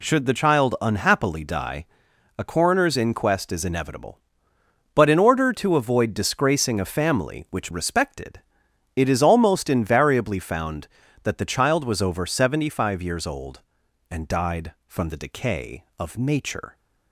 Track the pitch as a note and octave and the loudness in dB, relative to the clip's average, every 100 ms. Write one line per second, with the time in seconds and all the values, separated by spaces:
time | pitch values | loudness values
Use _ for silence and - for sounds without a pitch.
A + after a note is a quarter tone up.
0 | - D#3 B2+ B2 D3+ D3 C3 - A2 G2+ | 0 0 2 0 2 4 2 0 0 2
1 | F3+ G3+ G#2 D#2+ D2+ E2 B1 C#2+ - _ | 2 2 0 -4 -6 -6 -4 -8 -12 _
2 | _ _ _ - - D#3+ F3 F#3 F3 C3+ | _ _ _ -12 -4 2 2 4 2 2
3 | A2+ A2+ A2 G2 - F2 F2+ E2+ D2+ B1 | 0 0 0 0 -2 -4 -4 -4 -8 -12
4 | G#1 - _ _ _ _ _ _ _ - | -16 -18 _ _ _ _ _ _ _ 4
5 | D3 D#3 G#3+ C4 C4 - G3 D#3+ A2+ B2 | 4 6 6 4 0 0 0 0 2 2
6 | A#2 G2 F#2+ - C3+ C#3 - A2 F#2 - | 2 0 -4 0 0 2 0 -2 -2 0
7 | D#3 B2+ C2+ G1+ - - - E2+ - - | 0 0 -2 -10 -8 -8 -6 -6 -2 -2
8 | - - - - _ _ _ _ _ - | -2 -6 -16 -18 _ _ _ _ _ 0
9 | C3 B2+ D3+ A#3 A3 F#3+ - B2+ G2+ A#2 | 2 4 6 6 6 2 0 0 4 4
10 | D3 B2+ G#2 F#2+ - D#2+ D#2+ D2+ - _ | 4 2 0 -6 -4 -6 -4 -8 -12 _
11 | _ _ - - G2+ - C3+ D#3+ B2+ F#2+ | _ _ -6 -4 -4 0 2 2 0 0
12 | F#2+ E2+ F2 - B2+ D3+ D3+ - A2 F#2+ | 0 -2 -6 0 0 2 -2 -2 -2 -2
13 | F2 E2+ E2 C#2 C2+ B1+ _ _ _ _ | -4 -4 -6 -8 -10 -14 _ _ _ _
14 | _ E2 D#2 F2 F2 E2+ D#2+ _ _ - | _ -10 -4 -2 -2 -4 -8 _ _ -6
15 | E2 D2+ C#2 - B2+ E2 A#1 A#1+ _ - | -6 -6 -12 -6 -4 -4 -6 -14 _ -10
16 | - G#2+ C3 D3 - - - _ _ _ | -10 -4 -2 -2 -2 -10 -12 _ _ _
17 | _ | _